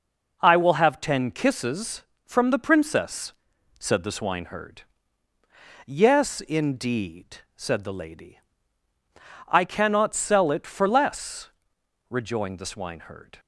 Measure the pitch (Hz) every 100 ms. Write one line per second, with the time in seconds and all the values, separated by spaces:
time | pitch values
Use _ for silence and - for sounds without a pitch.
0 | _ _ _ _ 185 170 175 151 160 131
1 | - 135 127 - - - 120 160 226 -
2 | _ _ _ 247 247 269 - 311 285 113
3 | 87 - - _ _ _ _ _ - 107
4 | 92 - 104 90 85 90 80 - _ _
5 | _ _ _ _ _ _ - - - 139
6 | 220 285 269 - - 156 147 127 123 117
7 | 92 85 - - _ _ - 113 101 95
8 | 80 80 87 _ _ _ _ _ _ _
9 | _ _ - - - 165 185 - 214 208
10 | 214 - - 202 165 156 - - 196 254
11 | 294 - - - - _ _ _ _ _
12 | _ 123 113 117 98 95 95 - 90 82
13 | - 82 - -